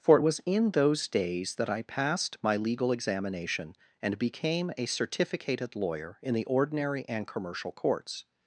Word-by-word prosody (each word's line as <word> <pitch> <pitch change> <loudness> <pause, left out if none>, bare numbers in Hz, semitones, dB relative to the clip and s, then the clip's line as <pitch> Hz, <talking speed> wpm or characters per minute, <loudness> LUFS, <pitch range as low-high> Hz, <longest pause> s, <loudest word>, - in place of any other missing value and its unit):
For 155 -2 +10
it 145 - +6
was 155 0 +3
in 210 +4 +3
those 150 -2 +4
days 90 +1 -1
that 115 - -1
I 110 - -1
passed 145 +8 -1
my 105 -1 +4
legal 120 +4 +1
examination, 95 -7 -2 0.2
and 100 0 -1
became 160 +8 0
a 120 - -1
certificated 130 - -1
lawyer 85 -2 -4
in 125 -3 -1
the 110 - 0
ordinary 140 0 +1
and 110 -3 -3
commercial 85 -2 -6
courts. - - -2
125 Hz, 165 wpm, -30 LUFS, 100-150 Hz, 0.2 s, For